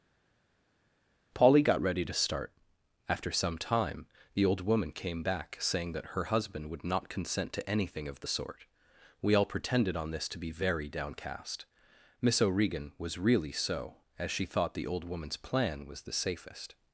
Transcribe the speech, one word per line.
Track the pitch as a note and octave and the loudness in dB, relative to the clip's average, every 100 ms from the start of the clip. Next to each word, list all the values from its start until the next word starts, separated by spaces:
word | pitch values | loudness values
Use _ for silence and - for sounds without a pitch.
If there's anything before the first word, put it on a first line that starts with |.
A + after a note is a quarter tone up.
| _ _ _ _ _ _ _ _ _ _ _ _ _ | _ _ _ _ _ _ _ _ _ _ _ _ _
Polly | - B2 D3 | 6 8 10
got | D3 E2+ | 6 2
ready | F2+ F2 | 2 0
to | E2+ | 0
start; | F#2 - C#2+ A#1+ _ _ _ _ _ - | 0 0 -2 -6 _ _ _ _ _ -4
after | F#2 F2+ | -2 0
some | - F2+ E2 | 0 0 -2
time | - A#2 F2+ D2 - - - | 0 0 0 -4 -12 -20 -6
the | - | 2
old | G2 F#2 | 4 4
woman | F#2 A2+ D#2+ | 2 2 0
came | - F#2 E2+ | -4 -6 -2
back | E2+ F2+ - - | -2 -2 -6 -4
saying | - F2+ E2+ | -2 0 -2
that | D#2+ - | -6 -4
her | - | -4
husband | F2 A2 A2 - D2+ | 0 0 0 -8 -6
would | D#2+ | -6
not | F2 F#2 - | 0 -2 -2
consent | - E2+ - F#2 | -6 -2 -2 -2
to | - - | -4 -2
anything | G#2+ F2+ - D2 | -2 -2 -4 -8
of | C#2 | -6
the | - | -4
sort. | - - - - _ _ _ - _ | -4 -4 -10 -20 _ _ _ -20 _
We | G2+ | 4
all | G#2 | 4
pretended | G2+ - - B2+ G2 | 4 0 0 2 4
on | E2 D#2+ | 2 -2
this | D#2 - | -4 -6
to | E2+ | -6
be | E2 | -6
very | D#2+ F#2 E2 D2 | 0 0 0 -2
downcast, | D2+ D2 - - C2 - - - _ _ - _ _ | -4 -6 -6 -8 -10 -10 -12 -12 _ _ -20 _ _
Miss | A#2+ - | 2 4
O'Regan | G#2+ F#2 G#2+ D#2+ D2 - | 4 4 2 0 -8 -8
was | E2 E2+ | -8 0
really | G2+ A#2 D2+ | 4 4 2
so, | - - D#2 B1 - _ - | -4 -2 -4 -6 -14 _ -8
as | F2 | -6
she | - F#2+ | -4 -2
thought | G2+ E2+ | 0 0
the | - C#2+ | -2 -4
old | F2 E2+ | -4 -4
woman's | F2 D#2 - | -8 -8 -10
plan | - B2+ A2 C#2+ C#2+ | -4 0 0 -4 -10
was | - | -12
the | - | -8
safest. | - G2 F2 - - - - _ | -4 -4 -6 -10 -16 -16 -18 _